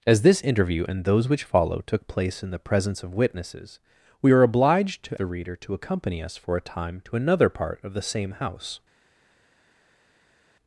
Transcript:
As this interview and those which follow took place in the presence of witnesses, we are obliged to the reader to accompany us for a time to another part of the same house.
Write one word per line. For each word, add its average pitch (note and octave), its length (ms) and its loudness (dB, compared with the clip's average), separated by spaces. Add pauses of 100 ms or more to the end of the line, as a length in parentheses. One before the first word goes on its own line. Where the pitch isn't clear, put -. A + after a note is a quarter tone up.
As A2+ 160 6
this F#3+ 180 6
interview F#2 460 0
and F#2 180 -4
those A2 240 2
which C#3+ 140 -2
follow E2+ 380 0
took - 260 -4
place F#2 340 -4
in G2 80 -8
the F2+ 80 -8
presence G2 460 -2
of F2+ 100 -12
witnesses, - 680 -4 (400)
we C3+ 120 6
are B2+ 100 8
obliged C#3+ 640 2
to - 160 -10
the G2 100 -4
reader F2 300 -8
to - 180 -6
accompany F#2+ 480 -6
us - 140 -12
for F2 200 -4
a F2+ 40 -2
time F2 420 -10
to - 120 -8
another C#3 340 2
part E2+ 340 -6
of G2+ 80 -10
the G2 100 -6
same G2 300 -6
house. - 480 -10 (1900)